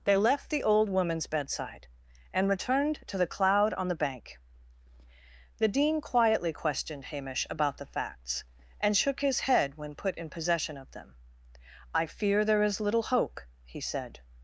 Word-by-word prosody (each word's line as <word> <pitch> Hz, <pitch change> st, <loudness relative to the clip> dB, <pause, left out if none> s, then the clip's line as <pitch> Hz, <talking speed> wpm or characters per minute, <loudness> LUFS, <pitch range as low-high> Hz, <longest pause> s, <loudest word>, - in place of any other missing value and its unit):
They 200 Hz, -1 st, +5 dB
left 235 Hz, +8 st, +2 dB
the 300 Hz, -3 st, 0 dB
old 215 Hz, 0 st, +4 dB
woman's 175 Hz, -4 st, 0 dB
bedside, 145 Hz, -, -4 dB, 0.5 s
and 190 Hz, +1 st, +2 dB
returned 270 Hz, +9 st, +1 dB
to 195 Hz, -, -5 dB
the 180 Hz, -, +3 dB
cloud 200 Hz, +4 st, +3 dB
on 185 Hz, -1 st, -2 dB
the 175 Hz, -, 0 dB
bank. 135 Hz, -, -5 dB, 1.2 s
The 220 Hz, -, +4 dB
dean 295 Hz, +7 st, +2 dB
quietly 220 Hz, -, +2 dB
questioned 145 Hz, -1 st, -3 dB
Hamish 135 Hz, -3 st, -4 dB
about 150 Hz, -3 st, 0 dB
the -, -, -10 dB
facts, -, -, -5 dB, 0.3 s
and 210 Hz, 0 st, +3 dB
shook 275 Hz, +6 st, +3 dB
his 275 Hz, -3 st, +2 dB
head 145 Hz, -, +2 dB
when 150 Hz, -1 st, -9 dB
put 195 Hz, +3 st, -3 dB
in 165 Hz, -2 st, -8 dB
possession 165 Hz, -3 st, -1 dB
of 135 Hz, -, -15 dB
them. 65 Hz, -1 st, -15 dB, 0.8 s
"I 165 Hz, -, +2 dB
fear 205 Hz, +5 st, +1 dB
there 210 Hz, -1 st, +4 dB
is 210 Hz, 0 st, 0 dB
little 215 Hz, +2 st, +2 dB
hope," 250 Hz, +2 st, 0 dB, 0.2 s
he -, -, -10 dB
said. -, -, -5 dB
190 Hz, 165 wpm, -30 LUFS, 150-215 Hz, 1.2 s, They